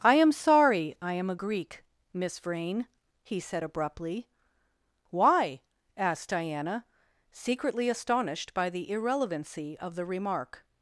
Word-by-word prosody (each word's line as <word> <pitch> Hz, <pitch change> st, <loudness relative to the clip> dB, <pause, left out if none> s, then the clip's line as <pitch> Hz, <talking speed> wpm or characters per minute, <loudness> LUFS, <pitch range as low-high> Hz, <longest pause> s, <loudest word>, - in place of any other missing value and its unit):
"I 240 Hz, +4 st, +10 dB
am 315 Hz, 0 st, +9 dB
sorry 285 Hz, -, +6 dB
I 180 Hz, 0 st, -3 dB
am 180 Hz, +1 st, -2 dB
a 185 Hz, -, -2 dB
Greek, 195 Hz, -1 st, -5 dB, 0.3 s
Miss 180 Hz, -1 st, -4 dB
Vrain," 175 Hz, +7 st, -4 dB, 0.3 s
he 200 Hz, -7 st, -5 dB
said 170 Hz, -2 st, -4 dB
abruptly. 165 Hz, +7 st, -5 dB, 0.8 s
"Why?" 245 Hz, -, +5 dB, 0.3 s
asked 175 Hz, -6 st, -1 dB
Diana, 170 Hz, +5 st, -3 dB, 0.5 s
secretly 245 Hz, -1 st, -1 dB
astonished 240 Hz, -, -1 dB
by 180 Hz, -1 st, +1 dB
the 180 Hz, +2 st, -7 dB
irrelevancy 205 Hz, -, -2 dB
of 180 Hz, -1 st, -8 dB
the 180 Hz, 0 st, -4 dB
remark. 185 Hz, -6 st, -4 dB
185 Hz, 130 wpm, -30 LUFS, 170-240 Hz, 0.8 s, I